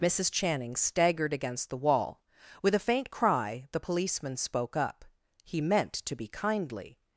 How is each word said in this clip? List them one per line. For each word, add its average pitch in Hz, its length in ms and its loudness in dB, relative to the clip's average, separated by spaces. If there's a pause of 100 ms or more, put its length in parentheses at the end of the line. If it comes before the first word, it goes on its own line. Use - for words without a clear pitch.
Missus 175 300 2
Channing 131 440 -2
staggered 165 560 2
against 131 380 -4
the 131 80 -6
wall, 131 460 2 (380)
with 196 120 4
a 202 60 2
faint 247 300 0
cry. 127 640 2
The 160 80 -2
policeman 175 580 -2
spoke - 400 -2
up: - 280 -2 (400)
he 170 160 -4
meant 170 320 2
to - 220 -6
be 117 140 -8
kindly. 151 720 -4 (160)